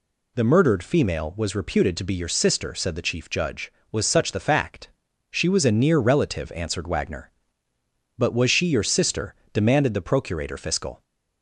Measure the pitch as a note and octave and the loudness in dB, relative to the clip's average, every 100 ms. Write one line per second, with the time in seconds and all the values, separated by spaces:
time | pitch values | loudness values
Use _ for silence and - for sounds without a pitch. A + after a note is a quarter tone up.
0 | _ _ _ - A2+ E3+ D#3+ F#2+ - E3+ | _ _ _ -2 4 6 6 2 2 2
1 | A2 D#2+ D#2 G2 G#2+ G#2 - G#3+ A#2 E2+ | 2 0 -4 -4 -4 -2 -2 2 2 0
2 | F#2 F#2 E2 - F#3+ - C#2+ - F#2+ E2 | -4 -4 -4 0 0 0 -6 -6 -6 -4
3 | - E2 - F#2 D2+ A#1 - _ _ A2 | -6 -8 -6 -4 -4 -6 -14 _ _ -4
4 | - E3 - G2 - D3 - - - _ | 0 0 0 -4 0 0 0 -10 -20 _
5 | _ _ _ - E3+ G3 C3 G#2+ C#3+ E3 | _ _ _ -2 2 2 4 4 4 4
6 | A2 C#3+ G2+ - C2+ E2+ E2 - E2 D#2+ | 4 2 0 -4 -8 -8 -6 -6 -4 -4
7 | C#2+ C#2+ - _ _ _ _ _ _ _ | -4 -10 -14 _ _ _ _ _ _ _
8 | _ - A#2+ A#2 B2 - F3+ B2 G2 - | _ -2 0 2 2 2 2 0 0 0
9 | E3+ - D2 _ _ A2 G#2 C#3+ C3+ G2+ | 0 -4 -8 _ _ 0 4 4 2 -2
10 | - C#3 - D#2+ C#2 C2+ F2 - C2+ B1+ | 0 -2 0 -6 -6 -8 -6 -6 -6 -12
11 | _ _ _ _ | _ _ _ _